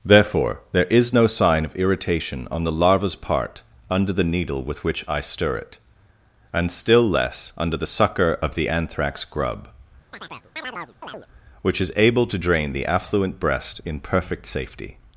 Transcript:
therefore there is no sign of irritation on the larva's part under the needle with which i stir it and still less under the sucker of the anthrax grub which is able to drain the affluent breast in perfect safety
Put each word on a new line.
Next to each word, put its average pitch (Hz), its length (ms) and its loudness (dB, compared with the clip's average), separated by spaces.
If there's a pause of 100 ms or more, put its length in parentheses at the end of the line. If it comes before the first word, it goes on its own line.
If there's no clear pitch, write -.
therefore 90 580 4 (100)
there 90 140 4
is 120 280 4
no 117 140 6
sign 82 360 4
of 78 120 -8
irritation 90 760 -2
on 85 140 -4
the 82 80 0
larva's 90 440 2
part - 460 -4 (280)
under 95 220 0
the 92 120 2
needle 80 400 0
with 71 200 -8
which - 240 -2
i 73 140 -2
stir 71 360 -4
it - 200 -14 (760)
and 85 160 -2
still 117 380 4
less 67 520 -2
under 82 180 -2
the 78 100 -4
sucker 92 560 2
of 78 140 -4
the 78 140 -2
anthrax 78 560 -4
grub 60 440 -6 (1900)
which 95 200 0
is 90 160 -2
able 117 300 4
to 98 120 -4
drain 82 360 0
the 67 120 -4
affluent 95 540 -2
breast - 440 -4
in 78 160 -8
perfect - 460 -4
safety - 520 -8 (200)